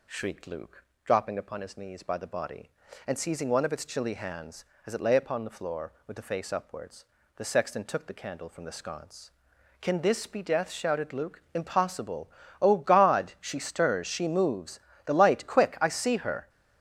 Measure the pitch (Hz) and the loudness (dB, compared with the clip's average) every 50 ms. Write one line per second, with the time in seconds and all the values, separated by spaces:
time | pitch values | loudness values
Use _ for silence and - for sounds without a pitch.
0 | _ _ - - - 101 82 - - 90 87 78 53 - - - _ _ _ _ | _ _ -10 -6 -6 -6 -6 -8 -12 -12 -10 -10 -12 -14 -20 -20 _ _ _ _
1 | _ - 120 107 107 - 104 101 98 - 104 101 98 95 - - 98 95 92 90 | _ 4 4 4 4 0 -6 -6 -6 -8 -10 -10 -10 -12 -12 -12 -12 -12 -12 -12
2 | - - 87 90 92 85 - 90 78 67 - - - _ _ _ _ - - - | -6 -6 -6 -6 -6 -8 -8 -8 -8 -8 -10 -14 -16 _ _ _ _ -20 -20 -12
3 | - - 135 139 - 170 160 143 151 127 123 127 147 151 156 - - - - 143 | -6 -6 -6 -4 -2 -4 -4 -4 0 2 2 2 2 0 -4 -6 -8 -6 -6 -4
4 | 120 117 104 98 110 92 87 85 80 78 80 - - _ _ _ _ 110 110 98 | -4 -4 -4 -6 -8 -8 -8 -10 -12 -14 -16 -18 -20 _ _ _ _ -10 -8 -2
5 | 87 113 123 131 - - 135 117 110 110 - - 92 87 85 80 78 78 _ _ | 2 4 4 4 4 0 -6 -4 -4 -8 -10 -8 -6 -6 -6 -6 -8 -10 _ _
6 | _ - 104 - - - 107 95 95 - 98 90 - _ - - - - - - | _ -14 -14 -14 -6 -6 -6 -6 -4 -4 -6 -6 -6 _ -12 -12 -12 -12 -18 -20
7 | - _ _ _ _ _ _ - 113 - - 123 110 - - 113 98 - - 156 | -20 _ _ _ _ _ _ -10 -10 2 2 2 2 2 -6 -8 -8 -4 -6 -6
8 | - - 101 - - 104 90 82 85 82 _ - 85 82 - - - 92 80 76 | -6 -8 -14 -10 -10 -10 -10 -10 -12 -14 _ -12 -12 -12 -12 -10 -10 -10 -10 -10
9 | 78 85 - - - - _ _ _ _ _ _ _ _ _ _ - 180 180 175 | -14 -18 -20 -20 -20 -20 _ _ _ _ _ _ _ _ _ _ -2 -2 -2 0
10 | 151 190 226 226 - - - 208 185 - 156 160 185 - - - - 165 151 151 | 0 0 0 0 -4 -10 -12 -10 -2 0 0 0 0 -4 -8 -4 -2 0 0 0
11 | 151 151 139 127 151 180 - - _ _ _ 170 165 - - 190 185 180 - - | -2 -6 -4 -6 -6 -6 -8 -16 _ _ _ -6 -6 2 2 2 2 2 -2 -8
12 | 117 98 90 76 - _ - - - - - - - 196 208 180 143 - 180 196 | -6 -6 -6 -8 -8 _ -18 -20 -20 -20 -2 4 4 4 4 4 6 8 10 10
13 | 196 180 139 101 90 85 - _ - - - 139 - - - - 170 143 107 90 | 10 8 8 4 2 -2 -12 _ -10 -8 -8 -6 -8 -6 0 2 2 2 2 0
14 | 87 - - - 180 165 160 185 190 156 113 95 82 - - - _ _ - _ | -2 -4 -4 -2 -2 0 2 2 2 2 0 -2 -6 -12 -18 -20 _ _ -20 _
15 | _ - 147 165 196 190 135 - - - - 254 214 - - - 160 165 - - | _ 0 6 8 8 8 6 2 -4 2 4 4 4 4 2 0 0 0 0 0
16 | - 247 247 196 - - 76 - - _ _ _ _ _ _ _ | 0 0 0 0 0 -4 -4 -4 -8 _ _ _ _ _ _ _